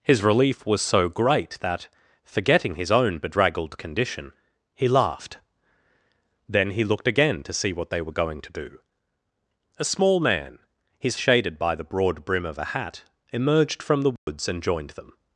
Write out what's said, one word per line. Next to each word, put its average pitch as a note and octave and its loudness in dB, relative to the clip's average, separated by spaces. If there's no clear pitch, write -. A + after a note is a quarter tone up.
His A#2 4
relief A#2+ 2
was G#2+ 0
so F2+ 2
great A#2 -2
that, F2+ -6
forgetting A#2+ 0
his F2+ -4
own A2 2
bedraggled F2 0
condition, E2 -6
he - 0
laughed. A#2+ 0
Then G2+ 0
he G#2+ -2
looked G#2 -2
again A#2+ 0
to - -10
see - -4
what E2+ -6
they E2+ -4
were D#2+ -8
going D#2 -4
to - -18
do. C#2+ -12
A D3+ -4
small F#3+ 2
man, D#2 0
his B2+ -2
shaded G#2 2
by E2+ 0
the D#2+ -6
broad F2+ 0
brim F2+ 0
of D2+ -8
a D2+ -6
hat, A2+ -8
emerged D3 0
from C#3+ 0
the C#3 2
woods D2+ -8
and F2 -6
joined D#2+ -2
them. - -20